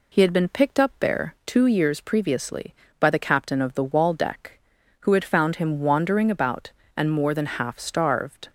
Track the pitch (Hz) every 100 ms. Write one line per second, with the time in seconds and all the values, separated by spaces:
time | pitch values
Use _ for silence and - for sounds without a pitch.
0 | _ - 185 180 180 - 277 - 269 _
1 | - - 160 _ - 247 254 208 151 147
2 | - 220 185 127 - - - _ _ _
3 | 151 156 - 139 - 135 131 135 135 151
4 | 170 165 - - - _ _ _ _ _
5 | - 196 - 175 156 165 160 147 143 147
6 | 170 208 220 196 127 - - _ _ -
7 | 151 151 143 151 147 - 120 - - 156
8 | 160 123 143 _ -